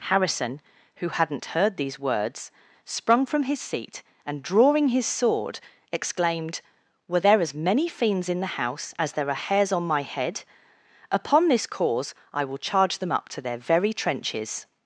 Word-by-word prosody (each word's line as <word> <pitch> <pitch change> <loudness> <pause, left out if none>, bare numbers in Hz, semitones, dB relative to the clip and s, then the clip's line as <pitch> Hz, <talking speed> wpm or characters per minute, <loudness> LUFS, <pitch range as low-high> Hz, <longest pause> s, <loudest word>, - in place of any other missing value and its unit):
Harrison, 155 -8 +1 0.4
who 175 - -3
hadn't 160 -5 -1
heard 195 +4 +1
these 140 0 -4
words, 130 -6 -3 0.3
sprung 235 +4 +3
from 295 +2 0
his 280 +1 -2
seat, - - -7 0.2
and 145 -1 -6
drawing 275 - +5
his 250 -1 +1
sword, 240 0 0 0.3
exclaimed, 165 -2 -2 0.5
"Were 180 0 +2
there 205 +2 +6
as 160 -5 -1
many 190 - +1
fiends 200 - -1
in 180 0 -1
the 190 - -2
house 135 -4 -4
as 155 -3 -1
there 145 -2 -2
are - - +1
hairs 200 +7 +1
on 175 -2 +1
my 155 -4 +1
head, 140 - -4 0.7
upon 310 +4 +4
this 245 -8 +3
cause 135 +4 -1 0.2
I 145 0 0
will 135 0 -7
charge 190 +3 +2
them 185 -2 -4
up - - -1
to - - -8
their 120 -2 -4
very 165 - +2
trenches!" 110 - -3
175 Hz, 170 wpm, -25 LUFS, 145-215 Hz, 0.7 s, there